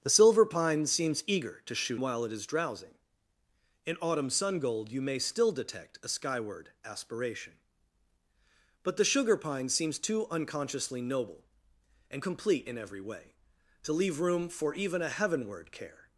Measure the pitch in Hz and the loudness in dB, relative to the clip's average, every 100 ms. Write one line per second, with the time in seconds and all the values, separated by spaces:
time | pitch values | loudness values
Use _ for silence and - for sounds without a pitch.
0 | 135 - 220 220 214 165 165 156 147 - | 6 10 10 10 6 4 2 2 2 2
1 | 160 147 - 196 113 - - 117 - 120 | 2 0 0 0 0 -8 -6 -4 -2 -2
2 | 131 117 117 107 - 156 160 101 - _ | -2 -2 -4 -6 -4 -2 -2 -6 -12 _
3 | _ _ _ _ _ _ _ _ - 170 | _ _ _ _ _ _ _ _ -8 -4
4 | 170 160 135 - 196 185 135 113 110 131 | 0 0 0 0 0 0 0 -2 -4 -4
5 | 135 131 - - 226 147 110 101 - - | -2 -2 -2 2 2 2 -6 -10 -16 -12
6 | - - 139 123 107 92 - _ 110 104 | -8 -6 -4 -4 -4 -10 -16 _ -14 -14
7 | - 117 123 107 - _ _ _ _ _ | -10 -4 -4 -6 -14 _ _ _ _ _
8 | _ _ _ _ _ _ _ _ 185 185 | _ _ _ _ _ _ _ _ -4 0
9 | 208 277 226 202 156 135 131 - 160 147 | 2 4 4 2 2 -4 -2 0 -2 -2
10 | - 220 - 165 151 151 139 135 - 123 | -2 -2 0 -4 -2 -4 -4 -6 -6 -6
11 | 123 135 107 80 _ _ _ _ _ _ | -2 -2 -2 -10 _ _ _ _ _ _
12 | _ 139 185 175 208 247 - 120 104 98 | _ -8 -6 -2 2 2 0 -10 -8 -10
13 | 98 95 - _ _ _ _ _ - 156 | -10 -12 -14 _ _ _ _ _ -4 0
14 | 190 147 175 175 170 - 151 160 196 175 | 0 2 0 0 -2 -4 -4 -2 -2 -2
15 | 160 160 208 160 107 95 - - 90 - | -4 0 0 0 -2 -10 -14 -14 -14 -16
16 | - | -20